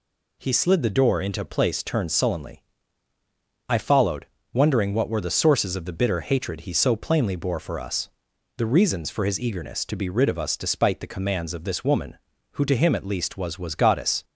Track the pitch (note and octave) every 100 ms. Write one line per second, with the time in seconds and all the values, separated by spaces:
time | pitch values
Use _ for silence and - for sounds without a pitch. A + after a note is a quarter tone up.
0 | _ _ _ _ C3+ B2 F3 F#3 A#2+ G2+
1 | C3 F2+ G2 G2+ G2 - G2+ E2 - A#2
2 | E2+ - B2 F2 C2 - _ _ _ _
3 | _ _ _ _ _ _ - A#2 - C#3
4 | G2+ D2 - _ _ A#2+ D3+ C3+ G2+ G#2
5 | G2 A2 F2 - D#3+ C#3 F#2+ F2+ E2+ E2
6 | A#2+ F2 - C#3 - D#2 - E2+ C3 A2+
7 | - D#3+ A2 F2+ F2+ E2 - E2 B1 -
8 | - _ _ _ _ - A2+ C#3+ G3+ F2+
9 | D#2+ - G2+ F#2+ A#2+ F#2+ C#2 - - G2
10 | F#2 G2 C3+ E2+ D2+ - F2+ - A2 F#2
11 | F#2 - G2 F#2 E2 E2+ F2+ F#2 C3+ C3+
12 | C2+ - _ _ _ - C#3+ B2 E3 F#2+
13 | G2 G2 - - F2 E2 F2 D#2+ A2+ E2+
14 | - - _